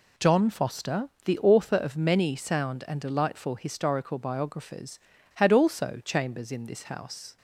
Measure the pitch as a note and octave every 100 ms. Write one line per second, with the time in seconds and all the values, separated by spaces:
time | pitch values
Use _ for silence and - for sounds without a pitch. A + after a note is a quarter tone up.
0 | _ _ E3 F3 G#3+ - B2+ - - E3
1 | C#4 _ - D#3 G3+ G#3+ - G#3 C#3+ D3
2 | D#3+ F#3 E3+ C3+ - D#3 C3+ B2+ - D3
3 | C3+ C#3 D3+ - C#3+ B2 D3+ - D3+ C#3
4 | - C3+ B2+ C3 D3 D3+ - - C3 -
5 | _ _ _ - G3+ A3 D#4+ - B2 A#2+
6 | - D#3 C3 A#2+ A#2 B2+ A#2 A#2+ - -
7 | B2+ - - _